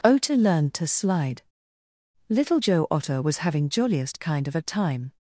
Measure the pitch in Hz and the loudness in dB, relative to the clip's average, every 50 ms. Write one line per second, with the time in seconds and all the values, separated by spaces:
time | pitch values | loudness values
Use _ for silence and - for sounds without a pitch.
0 | - 226 262 269 - - 294 254 220 202 175 160 147 143 - - 170 156 - - | 6 6 4 4 2 0 2 2 4 4 4 4 2 0 -2 -4 -4 -4 -4 -2
1 | - 190 185 170 143 131 123 - _ _ _ _ _ _ _ _ _ _ _ _ | -2 0 0 0 -2 -2 -4 -8 _ _ _ _ _ _ _ _ _ _ _ _
2 | _ _ _ _ _ _ 220 254 294 - 339 311 - 214 185 165 156 - 165 156 | _ _ _ _ _ _ 0 0 2 2 2 2 2 2 2 2 2 0 0 -2
3 | - - 139 131 127 151 147 - 165 175 151 151 147 143 - 226 247 247 202 139 | -2 -2 -4 -2 -2 -2 -2 -2 -2 -2 0 0 -2 0 0 0 0 0 0 -2
4 | 131 139 - - - 170 156 143 139 143 135 165 156 - - 208 202 160 131 123 | -2 -4 -8 -8 -4 -2 -2 -2 -2 -2 -4 -6 -6 -4 -4 -2 -2 -2 -2 -4
5 | 123 131 _ _ _ _ | -6 -10 _ _ _ _